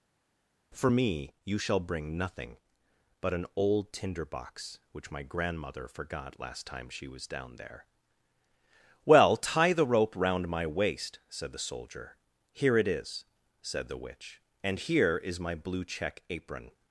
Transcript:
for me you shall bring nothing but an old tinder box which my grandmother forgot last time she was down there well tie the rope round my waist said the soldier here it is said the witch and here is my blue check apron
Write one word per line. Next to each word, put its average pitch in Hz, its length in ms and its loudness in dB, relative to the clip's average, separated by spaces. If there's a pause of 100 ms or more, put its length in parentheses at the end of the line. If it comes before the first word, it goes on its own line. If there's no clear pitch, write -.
(720)
for - 160 2
me 104 440 0 (100)
you 101 140 -2
shall 98 240 0
bring 82 360 -4
nothing 90 380 -8 (640)
but 90 140 -2
an 87 120 -2 (100)
old 101 380 2
tinder 85 320 -6
box - 540 -12 (140)
which - 180 -12
my 71 100 -8
grandmother 73 680 -4
forgot 73 520 -10
last 64 260 -10
time 64 240 -10
she - 200 -12
was 65 180 -12
down 64 300 -10
there - 280 -16 (1160)
well 117 320 10
tie 170 380 2
the 160 120 4
rope 113 300 4
round 92 320 2
my 85 180 -2
waist 78 640 0
said 69 240 -10
the 65 60 -12
soldier - 580 -10 (380)
here 127 240 4
it 104 100 4
is - 380 -4 (360)
said 65 280 -6
the 67 80 -8
witch - 440 -14 (220)
and 95 160 -2
here 107 380 4
is 90 240 -6
my 85 140 -4
blue 90 280 -4
check - 460 -8
apron 71 420 -10 (200)